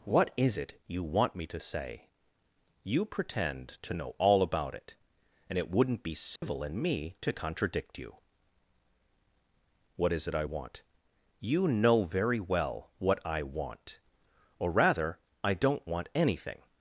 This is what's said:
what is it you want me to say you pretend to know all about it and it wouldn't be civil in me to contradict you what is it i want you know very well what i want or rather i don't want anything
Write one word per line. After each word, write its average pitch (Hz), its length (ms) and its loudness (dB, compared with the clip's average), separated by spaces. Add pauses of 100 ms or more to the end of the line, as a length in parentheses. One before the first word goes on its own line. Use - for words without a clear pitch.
what 131 320 2
is 123 220 2
it - 300 -8
you 90 160 -4
want 85 320 0
me 82 120 -6
to 80 120 -10
say 65 480 -8 (760)
you 143 220 -2
pretend 73 800 -6
to - 100 -6
know 76 240 -6
all 98 240 8
about 78 320 0
it - 220 -16 (520)
and 92 120 -2
it 85 100 -4
wouldn't 117 320 0
be 80 140 -6
civil - 480 -4
in 76 180 -6
me 92 400 -4
to 139 100 -2
contradict - 680 -6
you 58 180 -16 (1800)
what 85 140 2
is 80 160 -2
it 78 60 -4
i 78 120 0
want 73 400 -8 (580)
you 165 260 0
know 117 380 6
very 101 340 0
well 85 600 -2
what 95 260 2
i 78 180 -2
want 69 560 -8 (600)
or 87 120 0
rather 90 480 2 (240)
i 101 120 2
don't 139 320 2
want 85 280 -4
anything 110 460 0 (200)